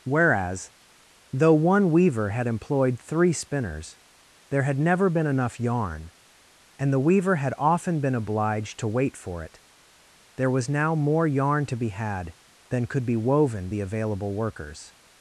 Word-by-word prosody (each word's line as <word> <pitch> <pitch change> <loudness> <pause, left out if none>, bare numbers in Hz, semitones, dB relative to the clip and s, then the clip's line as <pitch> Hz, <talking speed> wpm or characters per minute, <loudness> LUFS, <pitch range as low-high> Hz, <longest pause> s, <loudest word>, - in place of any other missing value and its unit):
Whereas, 100 - +1 0.6
though 160 +4 +6
one 180 +4 +4
weaver 155 - +3
had 120 +4 -3
employed 125 +3 -1
three 170 +5 +2
spinners, 100 - -6 0.5
there 140 0 +1
had 140 0 -1
never 180 +5 +3
been 165 -3 0
enough 130 -4 -1
yarn, 100 -10 -4 0.7
and 140 +1 0
the 135 - +2
weaver 190 +6 +4
had 135 -6 -2
often 165 +3 +1
been 135 -3 -1
obliged 105 -1 -3
to 115 - -3
wait 125 +4 -1
for 85 -3 -10
it, 80 - -16 0.8
there 130 0 +1
was 130 -1 -1
now 150 +3 +1
more 155 +2 +2
yarn 145 +1 +1
to 130 -1 -6
be 120 -1 -3
had 100 -5 -7 0.4
than 125 -2 -2
could 140 -1 -3
be 120 -1 0
woven 120 -5 +1
the 105 +1 -5
available 105 0 -4
workers. 80 -8 -8
130 Hz, 160 wpm, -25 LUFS, 105-150 Hz, 0.8 s, though